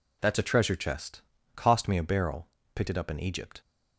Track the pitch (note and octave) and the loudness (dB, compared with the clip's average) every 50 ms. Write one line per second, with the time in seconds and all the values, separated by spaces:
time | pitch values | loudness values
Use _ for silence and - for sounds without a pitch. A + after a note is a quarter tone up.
0 | _ _ _ _ - G#2 - - - - - B2 G#2+ - F#2+ - - E2 C2+ - | _ _ _ _ 0 0 0 0 -2 2 2 4 4 4 0 -2 -2 -4 -4 -6
1 | - - - - _ _ _ _ _ _ _ - - A#2 A#2 A2+ - - G2 F2 | -8 -14 -16 -18 _ _ _ _ _ _ _ 2 4 4 4 4 4 0 0 0
2 | E2 D#2+ G2 G2 F#2 D#2 - F2 - _ _ _ _ _ _ - G2+ - F#2 F#2 | 2 0 0 0 0 0 -2 -6 -10 _ _ _ _ _ _ -4 -4 -2 -2 -4
3 | E2+ - D#2 D2+ E2 F#2+ F#2 - - - - - _ _ _ _ _ _ _ | -4 -4 -6 -4 -4 -4 -4 -6 -10 -10 -16 -20 _ _ _ _ _ _ _